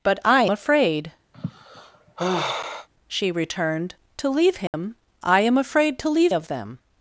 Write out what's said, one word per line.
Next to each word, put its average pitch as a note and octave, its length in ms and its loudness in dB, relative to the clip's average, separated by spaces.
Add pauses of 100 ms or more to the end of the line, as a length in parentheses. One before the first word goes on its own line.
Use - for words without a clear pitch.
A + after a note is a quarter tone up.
'But G3 220 2
I A#3+ 240 4
afraid,' G3 640 0 (2000)
she F#3+ 220 -4
returned, E3 640 -4 (240)
'to C#4 100 -2
leave E4+ 280 2
him, F#3 380 -8 (280)
I F#3 180 4
am A#3+ 160 4
afraid C#4+ 440 0
to D#4 100 -2
leave E4 240 2
of D#3+ 160 -2
them. A#2+ 320 -8 (200)